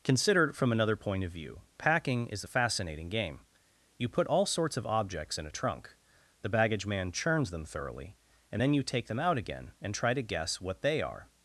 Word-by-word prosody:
Considered 155 - +5
from 135 -3 +2
another 110 -1 +3
point 100 -2 -3
of 90 - -6
view, 85 -3 -12 0.2
packing 140 -7 +3
is 105 -2 -6
a - - -13
fascinating 95 -10 0
game. 100 - -3 0.6
You 120 - -1
put 175 +7 0
all 200 - +5
sorts 165 -8 +1
of 130 - -3
objects 95 -8 -1
in 85 - -7
a 75 - -11
trunk, - - -4 0.4
the - - -5
baggage 110 -3 +3
man 95 -3 -2
churns 150 - +1
them 80 -3 -8
thoroughly, 70 -4 -9 0.3
and 110 - -1
then 135 +4 +5
you 140 - +4
take 125 -2 -2
them 110 +2 -4
out 175 -4 +3
again 65 - -8
and 100 +2 -6
try 120 +3 +2
to 140 +3 -1
guess 85 -6 -2
what 95 0 -7
they - - +2
are. - - -7
110 Hz, 210 wpm, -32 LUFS, 90-130 Hz, 0.6 s, Considered